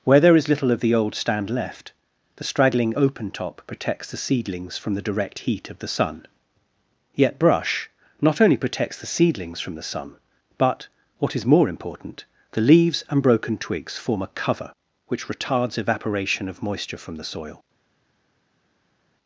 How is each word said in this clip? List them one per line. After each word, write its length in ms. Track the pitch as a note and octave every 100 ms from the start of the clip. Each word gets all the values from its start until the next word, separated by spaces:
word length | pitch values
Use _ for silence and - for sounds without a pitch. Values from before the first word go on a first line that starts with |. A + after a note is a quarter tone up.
Where 160 | - C#3+
there 160 | E3+
is 140 | E3 C#3+
little 220 | C#3+ C3
of 80 | A#2+
the 160 | A2+
old 180 | A2+ G#2+
stand 380 | - - G#2+ G2
left, 400 | A#2 F#2 - - _ _ _ _ _
the 60 |
straggling 520 | - - C3+ B2 A2+ A2+
open 360 | C3+ - G2+
top 300 | - F2+ - -
protects 420 | G2+ - - -
the 80 | -
seedlings 600 | - C3 G#2 F2+ F2+ -
from 160 | -
the 80 | G2+
direct 380 | G2+ G2+ G2 -
heat 300 | - G#2 -
of 100 | -
the 100 | -
sun. 340 | - F#2 D#2+ - _ _ _ _ _ _ _ _ -
Yet 220 | C3 -
brush 520 | E3 F2+ - - - _ _ _
not 180 | D3+ D3+
only 160 | G#3+ D3
protects 420 | B2+ - E2+ -
the 80 | -
seedlings 540 | - E3+ A2 E2+ E2+
from 160 | - D#2+
the 60 |
sun 340 | - D#2 C#2+ - _ _ _ _
but, 300 | C3 B2 - _ _ _
what 160 | C3 B2
is 100 | A2
more 240 | D#3+ A#2
important, 560 | E2 F2+ D2+ F#2 - - _ _
the 100 | -
leaves 420 | A#2 E3+ E3+ C#3+ -
and 120 | C#3+
broken 360 | C3+ A2+ - G#2+
twigs 400 | - F2 - -
form 240 | - G#2
a 60 | F#2+
cover 440 | - - A2+ - _ _ _ _
which 200 | B2 -
retards 500 | - - C3 B2 -
evaporation 680 | A2 G#2+ A2 G2+ F#2+ - F#2+
of 120 | F#2
moisture 360 | G#2 F#2+ - F2
from 200 | - D#2+
the 60 |
soil. 400 | D#2 F2 D2+ C#2+ _ _ _ _ _ _ _ _ _ _ _ _ _ _ _ _